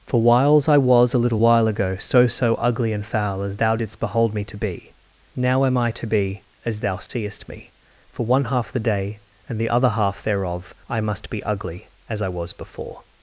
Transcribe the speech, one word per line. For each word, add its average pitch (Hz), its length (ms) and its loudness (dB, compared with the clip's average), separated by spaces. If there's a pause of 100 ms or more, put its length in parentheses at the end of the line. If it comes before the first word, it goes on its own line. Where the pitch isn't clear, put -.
For 120 160 2
whiles 135 460 4
I 147 100 6
was 123 360 4
a 123 60 2
little 117 200 0
while 113 300 4
ago 101 320 -2
so - 280 4
so 117 280 0
ugly 113 380 -2
and 104 120 -4
foul 101 380 -2
as 101 140 -6
thou 110 200 0
didst 110 260 -6
behold 113 340 0
me 104 100 -2
to - 120 -10
be, 101 360 -6 (420)
now 131 300 2
am 131 120 2
I 120 160 0
to - 140 -6
be 98 380 -2 (220)
as 107 140 -4
thou 98 180 -2
seest - 500 -6
me, - 240 -14 (380)
for - 160 -4
one 127 200 2
half 120 260 -2
the 123 80 -2
day 104 400 -2 (280)
and 110 120 -4
the 113 100 0
other 123 200 2
half 104 320 0
thereof 92 520 -2 (160)
I 117 100 -2
must 107 300 -4
be 107 140 -6
ugly 95 460 -6 (200)
as 104 120 -4
I 95 60 -2
was 87 240 -4
before." - 520 -10 (180)